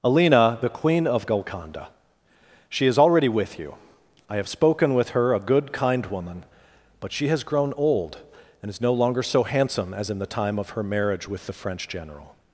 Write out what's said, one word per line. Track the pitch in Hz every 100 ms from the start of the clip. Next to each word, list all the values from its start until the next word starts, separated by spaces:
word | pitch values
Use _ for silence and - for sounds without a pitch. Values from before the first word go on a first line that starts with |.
Alina, | 123 143 175 131 113 117
the | 123
queen | - 156 165
of | 160 120 -
Golconda? | 104 - 95 78 76 - _ _ _ _ _ _ _ _
she | - 135
is | 120
already | 160 170 131
with | 110 98 -
you; | 73 - - _ _ _ _
I | 104
have | 98
spoken | - 160 160 156
with | 127 117
her | 127 123
a | 110
good | 98 139 143
kind | - 127 127 92
woman, | 98 87 87 - _ _ _ _ _
but | -
she | - 143
has | 156
grown | - 147 143 139
old, | 147 120 82 - - - - _
and | 104
is | 98
no | 120
longer | 123 120 123
so | 120 135
handsome | 110 135 135 - 92
as | 98 104
in | 101
the | 95
time | - 104 104
of | 98
her | -
marriage | 101 104 104 95 95
with | 98 -
the |
French | - 101 90 -
general. | 90 78 73 80 _ _